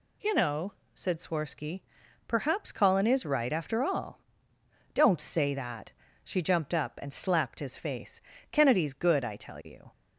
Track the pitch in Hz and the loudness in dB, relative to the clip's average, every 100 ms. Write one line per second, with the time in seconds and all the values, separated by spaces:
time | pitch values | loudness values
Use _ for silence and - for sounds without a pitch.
0 | _ _ 415 359 160 147 196 _ _ - | _ _ -2 2 0 -2 -6 _ _ -4
1 | - 165 - 156 151 - 151 185 _ _ | -2 -2 -2 -2 -4 -6 -8 -10 _ _
2 | - _ - 226 294 359 - - 196 190 | -20 _ -4 -2 0 -2 -4 2 4 4
3 | 214 262 151 131 120 156 - 226 294 294 | 2 0 0 -2 -2 -4 -2 -2 -2 -2
4 | - - _ _ _ _ _ _ _ - | -6 -14 _ _ _ _ _ _ _ 4
5 | 269 175 - - 143 135 120 117 - _ | 4 6 4 4 2 -2 -6 -10 -12 _
6 | _ _ - 185 165 175 151 170 123 - | _ _ -6 -4 0 0 0 -2 -2 -6
7 | 143 - - 170 135 - 139 - 151 123 | -4 -2 2 0 0 -4 -6 -4 -6 -6
8 | - - - - _ - 294 202 147 - | -8 -14 -16 -20 _ 2 4 4 0 0
9 | 175 147 120 104 - 73 78 64 - _ | 2 2 0 -8 -12 -12 -14 -18 -20 _
10 | _ | _